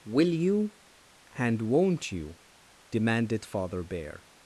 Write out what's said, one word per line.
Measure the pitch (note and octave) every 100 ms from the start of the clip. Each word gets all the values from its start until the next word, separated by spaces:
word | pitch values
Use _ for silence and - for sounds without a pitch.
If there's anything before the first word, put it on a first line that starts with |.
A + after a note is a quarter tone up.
"Will | G#2 A#2+ F3
you | E3 F3+ G#3 G#3+ - - - - - - -
and | A#2+ A2+
won't | A2 C#3 F#3+ E3 -
you?" | F2+ D2+ E2 - - - - -
demanded | A2+ A2+ A2+ A2+ A2
Father | - G#2 F#2 F#2
Bear. | F2 F2+ D2 - - -